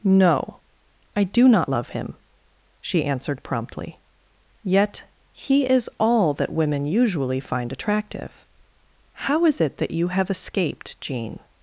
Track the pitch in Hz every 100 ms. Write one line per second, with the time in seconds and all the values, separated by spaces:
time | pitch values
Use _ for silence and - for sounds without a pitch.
0 | 202 190 185 135 - - _ _ _ _
1 | _ 208 196 233 254 214 - 127 127 117
2 | - - _ _ _ _ _ _ - 175
3 | 143 131 - 139 - 123 113 - - -
4 | _ _ _ _ _ _ 190 190 208 -
5 | - _ _ - - 277 277 254 - -
6 | 220 233 170 147 143 160 151 143 143 202
7 | 240 175 131 131 - 127 120 - - 214
8 | - - - - _ _ _ _ _ _
9 | _ - - 302 339 - 151 - - 160
10 | 175 185 185 190 - - 170 - - -
11 | - 131 113 - _ _